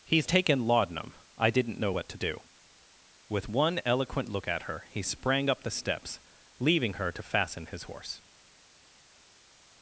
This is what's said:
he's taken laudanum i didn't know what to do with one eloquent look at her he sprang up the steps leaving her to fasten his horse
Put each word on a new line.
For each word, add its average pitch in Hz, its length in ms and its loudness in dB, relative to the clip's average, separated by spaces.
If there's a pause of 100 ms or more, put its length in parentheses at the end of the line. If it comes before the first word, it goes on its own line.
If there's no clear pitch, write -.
he's 160 240 2
taken 147 400 4
laudanum 101 480 2 (240)
i 113 120 4
didn't 117 300 2
know 101 140 0
what 87 200 -2
to 98 80 -12
do 82 240 -4 (840)
with 101 220 -2
one 151 360 2
eloquent 127 440 0
look 101 180 -4
at 85 160 -2
her 80 260 -8
he 104 120 -6
sprang 139 480 0
up - 140 0
the 117 80 -4
steps - 480 -4 (400)
leaving 131 340 2
her 90 180 -2
to - 120 -10
fasten 90 440 -2
his - 160 -10
horse - 380 -12 (1600)